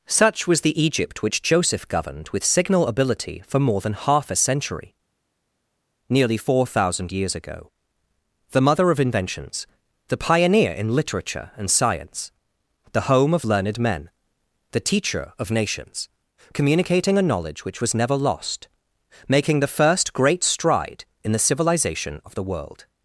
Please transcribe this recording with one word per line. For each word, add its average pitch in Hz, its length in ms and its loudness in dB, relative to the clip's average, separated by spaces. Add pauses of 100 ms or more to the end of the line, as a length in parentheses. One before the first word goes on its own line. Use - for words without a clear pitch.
Such - 400 2
was 175 140 2
the - 200 2
Egypt - 420 -2
which 107 180 -2
Joseph - 460 0
governed 78 420 -6
with - 160 -4
signal 180 420 2
ability 117 600 -2
for 135 120 0
more 113 220 2
than 107 120 -4
half 143 380 0
a 92 40 -4
century, - 580 -2 (1160)
nearly 120 280 2
four 127 300 2
thousand 92 460 -2
years 95 240 -4
ago, 80 340 -12 (800)
the 135 100 2
mother 156 300 4
of 143 80 0
inventions, 107 680 -2 (420)
the - 80 -2
pioneer 175 540 4
in 107 240 -2
literature - 640 -4
and 98 120 -6
science, 90 640 -2 (600)
the - 160 -2
home 139 240 4
of 175 120 -2
learned 104 360 0
men, 87 300 -2 (600)
the 117 80 -2
teacher - 600 -4
of 104 100 -6
nations, - 600 -4 (440)
communicating 180 640 2
a 190 100 2
knowledge 85 380 -4
which 95 180 -6
was 117 140 -2
never 123 200 2
lost, - 520 -4 (640)
making 147 300 4
the 139 80 2
first 160 460 0
great 143 300 2
stride - 600 -2 (180)
in 107 80 -2
the 110 140 0
civilization 131 800 -2
of - 100 -20
the 104 80 -4
world. 85 420 -8 (200)